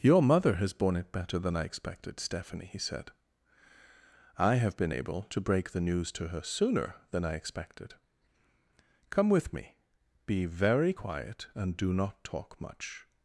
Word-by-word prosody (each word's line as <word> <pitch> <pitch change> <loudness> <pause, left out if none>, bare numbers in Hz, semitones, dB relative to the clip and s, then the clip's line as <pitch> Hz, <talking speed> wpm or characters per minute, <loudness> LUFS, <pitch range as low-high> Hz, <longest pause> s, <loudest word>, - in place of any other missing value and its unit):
"Your 160 +8 +10
mother 150 - +7
has 95 +1 0
borne 95 -1 +2
it 90 +1 -4
better 90 -1 -3
than 90 -1 -1
I 80 - 0
expected, 75 - -9
Stephanie," - - -5
he - - -12
said. - - -4 1.2
"I 125 - +5
have 110 -7 +2
been 85 -4 0
able 85 +3 -4
to 105 - -4
break 95 -2 +1
the 90 - -2
news 85 0 0
to 85 - -5
her 85 -2 -7
sooner - - +1 0.2
than 90 -1 -1
I 80 -1 -2
expected. 80 - -9 1.1
Come 200 +1 +4
with 190 -6 +4
me; - - -10 0.5
be 95 -3 +1
very 110 - +4
quiet 110 - -8
and 90 -4 -3
do 90 -1 +1
not 95 +1 -1
talk - - -9
much. - - -10
95 Hz, 170 wpm, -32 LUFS, 85-110 Hz, 1.2 s, Your